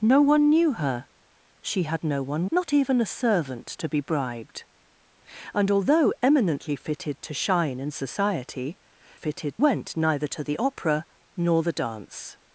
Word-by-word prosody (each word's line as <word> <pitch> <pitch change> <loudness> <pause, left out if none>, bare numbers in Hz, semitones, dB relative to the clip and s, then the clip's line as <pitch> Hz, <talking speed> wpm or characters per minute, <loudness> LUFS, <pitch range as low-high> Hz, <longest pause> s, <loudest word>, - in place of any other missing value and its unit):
No 255 +6 +7
one 295 +1 +6
knew 320 -1 +5
her; 135 - -3 0.5
she 185 - -1
had 165 0 -4
no 145 -3 -1
one 150 +7 -2
not 355 -4 0
even 270 -3 +4
a 230 - +1
servant 175 - -1
to 160 - -5
be 150 -2 0
bribed 130 -6 -5 0.9
and 205 -1 +2
although 280 - +4
eminently 175 - +3
fitted 150 +1 -6
to 155 - -7
shine 160 -5 0
in 145 +2 -4
society, 145 0 -3 0.4
fitted 150 -2 -6
went 290 - +1
neither 155 -2 +1
to 150 - -5
the 145 0 -3
opera 170 - 0 0.3
nor 170 -2 +2
the 170 +1 -1
dance. 110 - -7
165 Hz, 155 wpm, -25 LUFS, 145-225 Hz, 0.9 s, No